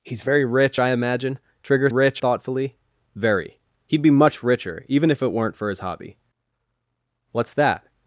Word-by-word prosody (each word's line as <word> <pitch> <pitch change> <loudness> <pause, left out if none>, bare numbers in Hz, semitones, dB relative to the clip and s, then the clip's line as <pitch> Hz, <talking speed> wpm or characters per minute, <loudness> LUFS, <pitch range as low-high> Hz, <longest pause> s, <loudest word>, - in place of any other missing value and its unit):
"He's 115 -4 -11
very 140 +2 +3
rich, 130 +2 +2
I 125 0 +3
imagine?" 125 +2 -2 0.2
Trigger 140 0 +2
rich 135 +1 +2
thoughtfully. 130 +1 -2 0.4
"Very. - - -1 0.3
He'd 155 -1 0
be 155 - +7
much 145 -2 +4
richer 125 0 -2
even 145 +3 +3
if 135 -2 -1
it 125 - 0
weren't 110 -1 -2
for 105 - -6
his 95 - -5
hobby." 90 -3 -10 1.1
"What's - - -4
that?" - - +1
130 Hz, 165 wpm, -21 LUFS, 120-135 Hz, 1.1 s, be